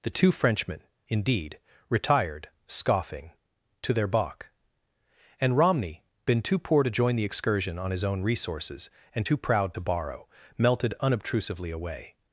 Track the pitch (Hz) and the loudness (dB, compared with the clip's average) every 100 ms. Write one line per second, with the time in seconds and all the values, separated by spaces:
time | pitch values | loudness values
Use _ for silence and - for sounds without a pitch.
0 | - - 185 - 127 107 - 78 _ _ | -4 4 4 4 2 2 -2 -8 _ _
1 | _ 110 101 113 76 - _ _ _ 117 | _ -2 0 0 -2 -14 _ _ _ -2
2 | - 143 87 76 - _ - - - 98 | 2 2 2 -6 -16 _ -4 -2 2 0
3 | - 73 85 _ _ _ _ _ - 113 | 0 -12 -14 _ _ _ _ _ -2 0
4 | 104 110 87 - - _ _ _ _ _ | 2 0 0 -8 -20 _ _ _ _ _
5 | _ _ _ _ 127 123 175 170 90 80 | _ _ _ _ 2 4 4 2 -2 -8
6 | _ _ - 117 - 190 - 151 131 110 | _ _ 0 0 2 -2 2 2 2 2
7 | 123 117 104 - - 104 92 87 95 92 | 0 0 0 0 0 0 0 -4 -4 -2
8 | 98 95 101 117 - 78 - 69 - _ | 0 0 0 0 -2 -4 -6 -4 -6 _
9 | _ 117 104 147 - 110 98 - 90 87 | _ -6 -2 -2 2 0 0 -4 -4 -2
10 | 73 - - - - - 120 123 117 - | -4 -10 -16 -20 -18 0 2 2 -2 -2
11 | 135 117 - 113 - 87 87 82 85 71 | 0 0 0 -2 -2 -4 -6 -6 -8 -10
12 | - _ _ | -14 _ _